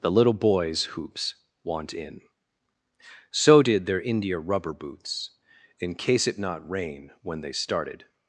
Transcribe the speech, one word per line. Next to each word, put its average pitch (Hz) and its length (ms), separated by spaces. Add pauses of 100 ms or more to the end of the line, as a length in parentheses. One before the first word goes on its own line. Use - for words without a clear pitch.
The 87 100
little 117 220
boys' 92 520
hoops - 500 (280)
want 80 300
in; 78 280 (1080)
so 151 300
did 110 260
their 95 160
india 101 380
rubber 85 340
boots, - 580 (480)
in 90 140
case 123 320
it 117 120
not 87 320
rain 73 420 (100)
when 80 200
they 73 100
started. - 540 (220)